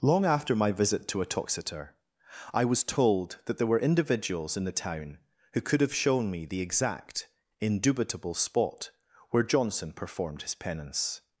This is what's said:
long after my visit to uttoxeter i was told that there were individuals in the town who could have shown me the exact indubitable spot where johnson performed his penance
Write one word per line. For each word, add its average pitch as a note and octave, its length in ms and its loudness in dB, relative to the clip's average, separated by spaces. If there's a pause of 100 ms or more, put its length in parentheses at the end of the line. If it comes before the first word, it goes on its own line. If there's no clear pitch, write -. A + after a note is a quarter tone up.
long F3 220 4
after D3 300 2
my G#2+ 160 4
visit G2+ 380 0
to G2 120 -2
uttoxeter - 680 -4 (640)
i A#2+ 120 4
was B2 180 2
told G2+ 640 2
that - 140 -4
there A#2+ 80 2
were A2+ 120 4
individuals A#2+ 800 0
in G2 60 -2
the F#2 80 -2
town D#2 480 -6 (340)
who B2 80 0
could - 180 0
have C#3 140 2
shown B2+ 380 2
me E2 160 -6
the F#2 120 -4
exact F#2 680 -2 (320)
indubitable G#2+ 760 0
spot - 560 -2 (400)
where A#2 140 2
johnson A2+ 500 0
performed D#2+ 480 -6
his - 140 -6
penance - 680 -6 (180)